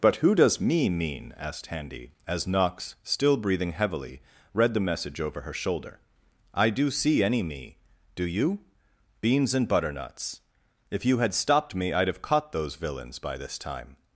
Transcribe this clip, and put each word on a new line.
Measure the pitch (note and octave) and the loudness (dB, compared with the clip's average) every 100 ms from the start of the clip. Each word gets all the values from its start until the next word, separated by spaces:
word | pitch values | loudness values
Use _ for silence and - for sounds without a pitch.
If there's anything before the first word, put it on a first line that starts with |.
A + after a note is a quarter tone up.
"But | A2 - | 4 6
who | E3 | 4
does | G3 C3 - | 6 6 6
'me' | G#2 E3 A#2+ | 2 2 2
mean?" | E2+ D#2+ C2+ A#1+ - | 0 -2 -4 -12 -10
asked | D#2 - - | -10 -10 -8
Handy, | E2 D2 A#1+ B1 _ - | -8 -8 -12 -16 _ -6
as | F2 F#2+ | -4 0
Nox, | F#2+ F2+ - - - | 2 2 0 -14 -14
still | - - C#3+ C3+ | -8 2 2 4
breathing | G2+ F#2 F2+ | 2 0 0
heavily, | E2 G#2+ D#2+ C2 C2 _ - _ | 0 -2 -2 -8 -14 _ -20 _
read | G2+ A#2+ | 2 2
the | G#2+ | 2
message | F#2+ E2 - D2 | 0 -2 -4 -4
over | D#2 D2 | -4 -4
her | C#2+ | -8
shoulder. | D2 G2 E2+ - - _ _ _ _ _ | -4 -2 -4 -6 -18 _ _ _ _ _
"I | G2 A2+ | 0 2
do | A2 C#3+ | 2 -2
see | - D3+ D3 | 0 2 4
any | G2 B2 | 4 2
me, | E2+ C#2 A1+ - _ _ _ | -2 -6 -12 -18 _ _ _
do | - | -4
you? | F2 F2+ D3+ G3+ _ _ _ _ _ _ | -2 0 0 -2 _ _ _ _ _ _
Beans | A2+ C3+ C3+ | 0 2 2
and | C3 B2 | 0 2
butternuts! | F#2 D#2 C#2+ B1+ - - - _ _ _ _ _ | 2 0 -6 -12 -10 -12 -12 _ _ _ _ _
If | G2+ | -2
you | B2+ B2 | 2 2
had | A#2 | 2
stopped | - - D3 - | 0 2 2 2
me | F#2 F#2 | -4 0
I'd | E2 F#2 | 2 0
have | - | -2
caught | - D3+ - | 0 0 0
those | E2 D2+ | -4 -4
villains | - D#2+ C2+ B1 - | -6 -6 -6 -10 -10
by | D2 C2 | -8 -8
this | C2+ - | -10 -10
time!" | D2 C2 A#1+ C2 _ | -8 -10 -12 -20 _